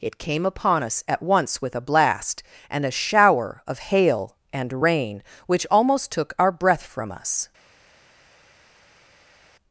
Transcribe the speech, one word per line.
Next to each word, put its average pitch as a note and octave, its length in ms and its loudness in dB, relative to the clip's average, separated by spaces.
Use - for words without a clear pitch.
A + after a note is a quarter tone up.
It - 160 -10
came D#3+ 300 -4
upon F#3 340 0
us A2+ 240 -6
at - 160 -2
once E3+ 380 0
with C3 160 -6
a A#2+ 40 -2
blast, C#3 600 0
and C#3+ 160 -2
a C3 40 -2
shower F3+ 760 2
of - 240 -8
hail D#3 460 2
and C3 320 -4
rain, C3 420 0
which F3+ 240 0
almost B3+ 420 2
took - 260 -4
our F#3 140 4
breath F3 320 2
from A2 280 -10
us. - 360 -8